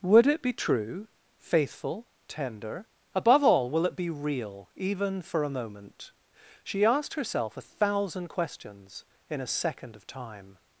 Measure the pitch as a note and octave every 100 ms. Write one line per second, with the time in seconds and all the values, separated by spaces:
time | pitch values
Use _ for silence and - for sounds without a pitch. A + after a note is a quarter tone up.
0 | F#3 A3 B3 D4 B3 A#3+ - B2 G#2+ E3
1 | A3 _ _ _ - E3 C#3 - C3+ F#3
2 | - _ - - C3 G#2+ A2 C#3 A3 _
3 | _ F#3 A3+ C4+ C#4+ D#3+ B2 D#3 E3+ C#3+
4 | F3 D3 D3 C3+ G#2+ G2 G2 - F#3+ F#3+
5 | G3 F#3+ D#3+ D#3+ D3 C3+ A2+ G2+ G2+ -
6 | - _ _ _ - - - G3 G#3 C#4
7 | D4 - C4 C#3+ A2 - - _ G#3 G3+
8 | G3+ F#3 F3 - E3 - A2 G2+ F#2+ -
9 | _ _ _ C#3+ B2+ - E3+ - B2+ G#2+
10 | - C3+ A#2+ G#2 G2 F#2+ _ _